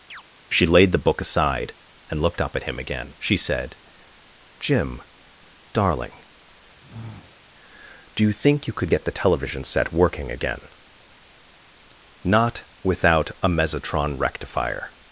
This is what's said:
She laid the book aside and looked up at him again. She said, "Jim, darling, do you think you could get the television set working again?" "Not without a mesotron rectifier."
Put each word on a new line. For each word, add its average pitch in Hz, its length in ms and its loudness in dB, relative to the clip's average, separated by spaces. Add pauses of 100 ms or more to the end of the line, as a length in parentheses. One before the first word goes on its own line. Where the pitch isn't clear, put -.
(520)
She - 140 4
laid 87 260 6
the 80 140 0
book - 160 0
aside 67 500 -2 (380)
and 76 100 -4
looked 80 220 0
up - 120 -4
at 71 100 -4
him 65 140 -6
again. 64 400 -8
She - 200 0
said, 65 360 -4 (840)
"Jim, 73 400 -2 (720)
darling, 87 400 0 (2000)
do 107 80 2
you 107 80 6
think 147 380 2
you - 40 -6
could - 160 -2
get 82 180 0
the - 140 -4
television 69 440 0
set - 280 0
working 78 400 0
again?" 60 300 -6 (1600)
"Not 110 420 0 (180)
without 85 480 2 (100)
a 95 80 2
mesotron 78 680 -2
rectifier." 58 760 -6 (200)